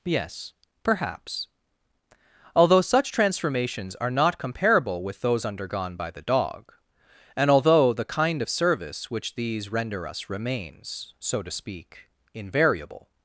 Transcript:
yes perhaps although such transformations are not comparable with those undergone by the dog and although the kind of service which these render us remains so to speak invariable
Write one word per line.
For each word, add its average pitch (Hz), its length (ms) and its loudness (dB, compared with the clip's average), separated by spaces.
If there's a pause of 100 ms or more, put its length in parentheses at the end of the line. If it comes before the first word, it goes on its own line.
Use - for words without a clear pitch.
yes - 500 -4 (280)
perhaps - 640 -4 (1080)
although 175 260 8
such 254 300 2
transformations 131 880 -2
are 120 120 -4
not 143 300 2
comparable 123 640 0
with 95 180 -8
those 120 240 0
undergone 95 500 -6
by 85 140 -8
the 80 140 -16
dog - 480 -2 (640)
and 139 140 2
although 139 440 6
the 110 120 -2
kind 156 360 -2
of 117 80 -2
service 110 640 -2
which - 240 -6
these 110 340 -4
render 104 380 -4
us - 240 -10
remains 101 880 -8
so - 240 -4
to 87 80 -10
speak - 580 -12 (260)
invariable 110 760 -2 (160)